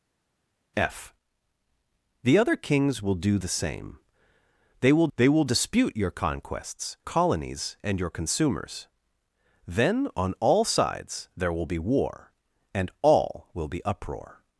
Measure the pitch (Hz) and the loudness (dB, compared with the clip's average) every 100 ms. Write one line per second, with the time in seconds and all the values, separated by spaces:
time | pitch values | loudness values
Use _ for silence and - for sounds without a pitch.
0 | _ _ _ _ _ _ _ - 85 - | _ _ _ _ _ _ _ -4 -4 -4
1 | - _ _ _ _ _ _ _ _ _ | -18 _ _ _ _ _ _ _ _ _
2 | _ _ 120 175 254 - - 143 139 117 | _ _ 4 4 4 0 2 2 2 0
3 | 101 92 98 101 87 - 85 52 50 - | -2 0 2 0 0 -4 -4 -6 -12 -18
4 | _ _ _ _ _ _ _ _ 127 151 | _ _ _ _ _ _ _ _ 4 4
5 | 165 - 131 156 139 117 - 226 262 107 | 2 4 4 4 2 0 0 0 0 0
6 | 92 - 80 69 - - - - - - | -4 -2 -2 -2 -8 -10 -10 -12 -12 -12
7 | - 165 175 92 65 139 - - 104 95 | -4 0 2 0 -4 -8 -10 -8 -6 -4
8 | 90 - 82 - 156 87 - - - _ | -4 -4 -6 0 0 0 -8 -16 -18 _
9 | _ _ _ _ _ _ - 87 143 240 | _ _ _ _ _ _ -6 0 2 2
10 | 277 - 92 - 117 185 226 - 78 50 | -2 0 -2 0 2 4 2 0 0 -2
11 | - - - - 90 85 82 85 85 131 | -10 -14 -14 -4 -4 -2 -4 -4 0 0
12 | 76 - - _ _ _ _ 101 92 _ | 0 -6 -20 _ _ _ _ -4 -4 _
13 | 147 127 - - - 90 76 87 101 - | 4 4 2 -8 -12 -8 -6 -4 -4 -6
14 | - 58 - - _ | -8 -10 -12 -20 _